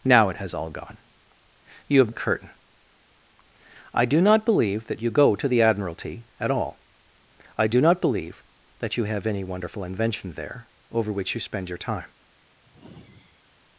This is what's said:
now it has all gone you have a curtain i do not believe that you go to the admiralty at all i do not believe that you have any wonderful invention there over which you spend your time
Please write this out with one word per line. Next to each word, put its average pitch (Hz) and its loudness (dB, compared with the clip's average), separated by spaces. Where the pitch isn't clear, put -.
now 117 6
it 87 -6
has 92 -8
all 80 -6
gone - -14
you 139 6
have 117 4
a 120 -10
curtain - -4
i 120 2
do 139 2
not 208 4
believe 113 0
that - -6
you 113 0
go 123 4
to 139 -4
the 120 4
admiralty 98 0
at 113 -2
all 107 -4
i 110 2
do 117 4
not 170 4
believe 101 -2
that - -6
you 117 0
have 104 -4
any 101 -2
wonderful 92 -8
invention 95 -4
there 80 -10
over 107 -2
which 95 -4
you 117 -6
spend 92 -6
your 90 -10
time 107 -6